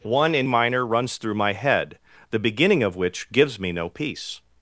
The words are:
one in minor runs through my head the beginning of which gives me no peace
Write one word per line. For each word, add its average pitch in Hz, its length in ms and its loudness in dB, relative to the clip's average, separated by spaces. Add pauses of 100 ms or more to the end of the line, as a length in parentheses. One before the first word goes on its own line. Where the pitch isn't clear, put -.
one 143 300 2
in 131 140 0
minor 123 400 2
runs 117 300 -2
through 107 200 -4
my 101 180 0
head 98 440 0 (320)
the 110 100 0
beginning 120 440 2
of 92 140 -2
which - 340 -4
gives 127 260 2
me 92 140 -4
no 85 160 -4
peace - 540 -10 (200)